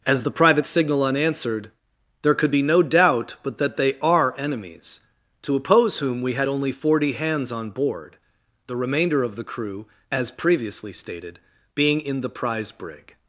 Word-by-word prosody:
As 135 -1 +2
the - - -2
private 160 -3 +5
signal 150 -4 +5
unanswered, 135 -6 +1 0.5
there 150 0 +5
could 150 0 0
be 140 0 +1
no 165 +5 +4
doubt 165 -8 +3
but 135 - -8
that 140 -1 -2
they 135 0 +1
are 160 -5 +3
enemies, 110 - -5 0.4
to 140 - -1
oppose 195 - +4
whom 130 -4 -3
we 125 -1 -3
had 135 +1 -1
only 140 0 -2
forty 150 +2 0
hands 150 -3 -2
on 115 -2 -7
board, 140 +6 -5 0.5
the 125 - -8
remainder 140 +3 0
of 115 -5 -5
the 115 - -9
crew, 105 -2 -9 0.2
as 130 -2 -1
previously 115 - -1
stated, 85 0 -7 0.4
being 150 +1 +2
in 140 -2 -5
the 125 - -5
prize 110 -4 -5
brig. - - -16
135 Hz, 170 wpm, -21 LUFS, 120-150 Hz, 0.5 s, private